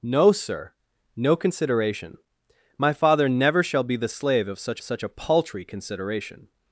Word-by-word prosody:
'No, 140 - +6
sir; 205 0 -5 0.4
no 135 +8 +3
consideration 125 - -2 0.6
my 145 +2 +3
father 150 -1 +4
never 140 +7 +4
shall 155 -6 0
be 125 0 -2
the 115 -1 -3
slave 135 -6 0
of 100 -1 -8
such - - -7
such - - -7
a - - -5
paltry 160 - -1
consideration.' 100 0 -8
135 Hz, 150 wpm, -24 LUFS, 110-155 Hz, 0.6 s, No